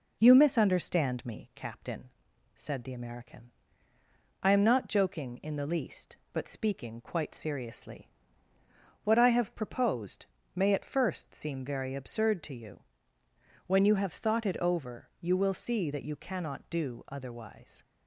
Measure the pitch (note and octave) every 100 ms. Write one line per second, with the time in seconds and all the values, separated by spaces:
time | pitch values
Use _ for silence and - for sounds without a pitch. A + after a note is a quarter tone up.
0 | _ _ A3+ B3+ D4 - G#3 F3+ - F3
1 | C3+ B2 B2 G#2+ - - A#2+ - - G#2
2 | - _ _ _ _ - - C3+ B2+ B2
3 | A#2+ A#2+ - A2+ A#2+ _ _ _ _ _
4 | _ _ _ _ G3 G3+ G#3 B3+ - G#3
5 | F#3+ - C3 B2 D#3 D3 C#3+ E3+ D#3+ -
6 | - - _ - - - A3 F#3+ A#2 A2+
7 | - E3 D3+ - D#3+ C#3+ A#2 - - A2+
8 | - _ _ _ _ _ _ _ - _
9 | - A3 A#3+ A#3+ A3 - G#3+ - A#3+ B2
10 | G#2 - - _ _ F3+ G3+ G3+ - C4+
11 | A#3 - - - D#3 C3+ C3 C#3 C3 C3+
12 | C3+ - A3 G3 - B2 A2 F#2+ _ _
13 | _ _ _ _ _ - - F#3+ G3+ G3
14 | G3 - A3 A3+ G#3+ E3+ F3 F3 C3 A#2+
15 | - _ E3+ F3+ G3 F#3+ - A#3 D#3+ C#3
16 | D3 D3 - F#3+ E3 C3+ - E3+ C#3+ A#2
17 | - C#3 B2+ A#2+ A2 - - - _ _